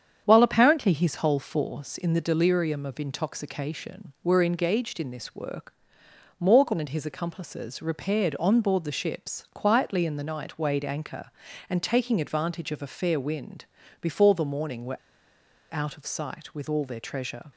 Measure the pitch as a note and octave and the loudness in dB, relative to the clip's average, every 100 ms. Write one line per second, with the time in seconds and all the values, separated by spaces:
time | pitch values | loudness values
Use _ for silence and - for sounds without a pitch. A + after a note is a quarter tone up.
0 | _ _ - A3 A#3 - B3+ D#4+ G3+ D3 | _ _ 6 8 8 6 6 6 2 4
1 | E3+ - D#3 C#3+ - D#3 C3+ C3+ C3+ - | 2 2 0 0 0 -2 -2 -6 -10 -4
2 | F3 E3 D#3+ D#3+ F3 F3+ E3 C#3+ C#3+ B2+ | 0 0 2 2 2 2 0 -4 -6 -6
3 | D3 - D#3 - D3 - C#3+ D#3 - - | -6 -4 -6 -6 -10 -6 -6 -6 -12 -14
4 | C#3+ _ E3+ F#3 F3 F3 E3+ A3 A#3 - | -18 _ 2 4 4 2 0 0 -2 -6
5 | C#3 B2 - - - - - _ _ _ | -6 -8 -12 -10 -8 -8 -12 _ _ _
6 | - - - _ F3 B3 C#4 F3 D3 D3 | -20 -20 -20 _ 6 6 6 0 -2 -4
7 | C#3+ - E3+ - F3 - A2+ - D#3+ D#3 | -6 -6 -6 -6 -12 -10 -10 -6 -6 -4
8 | - G#3 F#3 - F3+ A#3 G3+ F#3+ D3+ - | -2 0 0 2 4 4 4 0 0 -4
9 | E3+ - - - - - G#3 A#3 - F3+ | -4 -6 -10 -14 -14 -2 2 4 2 0
10 | E3 D3 D3 D#3 C#3 - D3+ C#3+ C#3+ D3 | 0 -2 -6 -6 -8 -2 0 0 0 -4
11 | D3+ - - _ - - - F3+ - A#3+ | -6 -10 -12 _ -20 -18 -2 -2 2 0
12 | - G#3 C#3+ D3+ E3 E3 C3 D3 C#3 - | 2 0 2 0 -2 -4 -6 -6 -8 -4
13 | F3 D#3 C3 D3+ A#2+ - - _ - _ | 0 0 0 -4 -8 -14 -20 _ -20 _
14 | E3 - G#3 F3 D3 C#3+ D3+ A#2 A#2+ C3 | -6 6 6 6 0 -2 -4 -6 -6 -8
15 | _ _ _ _ _ _ _ D#3 D3 - | _ _ _ _ _ _ _ -4 -4 -6
16 | - - C#3+ - - D3+ C#3+ D3+ C3+ A#2 | -10 -6 -6 -8 -10 -8 -2 -2 -2 -8
17 | - C#3 B2+ B2 C#3+ | -6 -6 -6 -10 -14